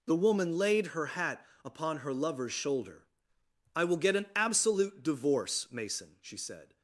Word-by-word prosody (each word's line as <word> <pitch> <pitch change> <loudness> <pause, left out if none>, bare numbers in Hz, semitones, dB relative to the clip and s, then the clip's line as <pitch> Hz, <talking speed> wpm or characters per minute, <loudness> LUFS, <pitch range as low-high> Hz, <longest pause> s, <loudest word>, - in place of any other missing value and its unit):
The 160 - +3
woman 185 -3 +3
laid 210 +2 +3
her 155 -2 -4
hat - - -3 0.2
upon 160 0 -5
her 140 -1 -5
lover's 130 -4 -3
shoulder. 130 -9 -3 0.7
"I 170 - +3
will 175 0 +2
get 195 +4 +4
an 200 +1 0
absolute 205 -2 +3
divorce, 145 -4 0
Mason," 110 -5 -6
she - - -14
said. - - -9
165 Hz, 160 wpm, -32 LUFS, 140-200 Hz, 0.7 s, get